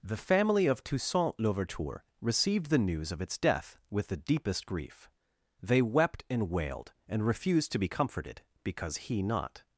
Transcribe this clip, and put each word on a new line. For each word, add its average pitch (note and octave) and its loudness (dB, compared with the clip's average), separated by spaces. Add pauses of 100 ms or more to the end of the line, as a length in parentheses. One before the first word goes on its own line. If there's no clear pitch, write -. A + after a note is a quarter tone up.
The G#2 -4
family G3+ 4
of C3+ 2
Toussaint - -2
L'Ouverture F#2+ -2 (180)
received D3+ 0
the D3+ 6
news E2 0
of E2 -6
its - -6
death - 0 (140)
with G2+ 0
the F2+ -4
deepest G#2 0
grief. - -6 (520)
They B2 4
wept C3+ 0
and A2+ 0
wailed, D#2 -4 (160)
and G#2+ 0
refused D#3 2
to A#2 0
be F#2+ 2
comforted - -4 (200)
because E2+ -4
he A2 -4
not. G2 -4 (140)